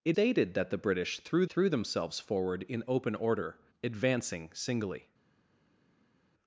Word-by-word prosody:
It 165 +4 +2
stated 205 - +4
that - - 0
the - - -1
British 90 -2 0
threw 175 +3 +3
threw 180 +2 +3
themselves 115 - -1
forward 95 0 -1
in 115 -2 -4
open 125 -4 0
order, 115 0 -1 0.2
advancing 115 -8 0
singly. 115 -7 -3
115 Hz, 130 wpm, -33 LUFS, 95-130 Hz, 0.2 s, stated